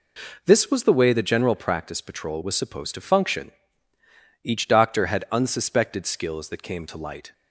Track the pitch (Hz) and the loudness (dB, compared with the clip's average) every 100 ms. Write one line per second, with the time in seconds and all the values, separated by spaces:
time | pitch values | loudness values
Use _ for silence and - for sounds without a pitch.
0 | _ - - - - 220 - 262 233 143 | _ -20 -18 -6 4 4 4 0 2 4
1 | 123 117 104 113 123 107 - 82 - 85 | 4 4 2 2 2 0 -2 -4 -4 -12
2 | - - 82 78 90 - - 78 71 - | -10 -10 -8 -6 -6 -6 -6 -8 -10 -12
3 | - 196 190 - 69 _ _ _ _ _ | 0 0 2 -6 -8 _ _ _ _ _
4 | _ _ _ _ 139 113 - 110 110 - | _ _ _ _ -6 -4 4 6 6 2
5 | 92 101 - 117 127 123 - 123 113 98 | -2 -2 -2 -2 0 -2 -2 0 0 -4
6 | - - 82 80 78 - - 90 80 80 | -8 -6 -6 -6 -8 -12 -8 -10 -10 -12
7 | 76 71 - _ _ | -12 -12 -18 _ _